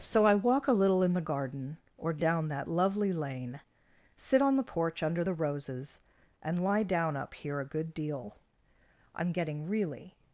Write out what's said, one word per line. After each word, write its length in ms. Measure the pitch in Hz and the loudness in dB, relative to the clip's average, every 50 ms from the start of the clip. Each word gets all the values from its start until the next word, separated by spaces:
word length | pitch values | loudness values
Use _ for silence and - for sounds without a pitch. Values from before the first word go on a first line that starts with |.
| - | -6
So 220 | - - 226 214 | 2 2 4 6
I 80 | 214 202 | 6 6
walk 340 | 202 190 240 254 285 - | 6 4 4 2 4 4
a 60 | - 254 | 4 4
little 300 | 196 196 196 185 185 185 | 6 6 6 6 4 4
in 100 | 180 180 | 2 2
the 80 | 180 | 0
garden 560 | 160 - 147 139 135 131 143 139 131 135 156 - _ _ _ | 0 -2 -2 -2 -2 -4 -6 -6 -6 -8 -8 -12 _ _ _
or 160 | - - 165 | -6 -4 -4
down 360 | 160 147 156 160 170 165 156 | -2 0 0 0 2 0 -2
that 200 | 156 147 139 - | -2 -4 -4 -4
lovely 440 | - 165 170 185 196 196 208 208 196 | -2 0 2 2 2 2 0 0 0
lane, 480 | 180 165 147 139 131 131 127 120 123 143 _ _ _ _ _ _ _ _ _ _ _ | 0 -2 -4 -4 -4 -6 -6 -8 -8 -12 _ _ _ _ _ _ _ _ _ _ _
sit 260 | - - - 269 262 | -10 0 2 4 4
on 140 | 277 277 269 | 6 4 2
the 80 | 269 254 | 2 0
porch 400 | - - 175 165 165 160 - 160 | -2 -2 0 0 0 -2 -2 -2
under 200 | 156 170 175 | -2 0 0
the 120 | 170 190 180 | -2 -2 -2
roses, 680 | 156 160 147 143 143 - - 131 123 135 - - - _ _ _ _ _ _ _ _ | 0 0 -2 -2 -4 -6 -6 -8 -8 -8 -10 -14 -18 _ _ _ _ _ _ _ _
and 220 | - 156 170 175 180 | -6 -4 -2 0 0
lie 200 | 190 202 214 220 | 2 2 2 2
down 340 | 180 185 170 165 160 147 | 2 0 0 0 0 -2
up 160 | 139 127 - - | -2 -6 -8 -12
here 260 | - - 147 143 143 | -10 -6 -4 -4 -4
a 80 | 135 | -4
good 260 | 135 - 156 160 160 156 | -4 -4 -4 -4 -4 -4
deal. 440 | - 151 151 147 131 120 208 - _ _ _ _ _ _ _ _ _ _ _ _ _ _ _ - | -4 -4 -4 -4 -6 -8 -10 -14 _ _ _ _ _ _ _ _ _ _ _ _ _ _ _ -6
I'm 200 | - 170 180 160 | -4 -4 -2 0
getting 340 | 175 170 156 147 147 151 | -2 -2 -2 -4 -6 -4
really 480 | 170 208 220 202 160 135 113 - 185 _ _ _ _ | -2 -2 -2 -2 -2 -4 -8 -12 -18 _ _ _ _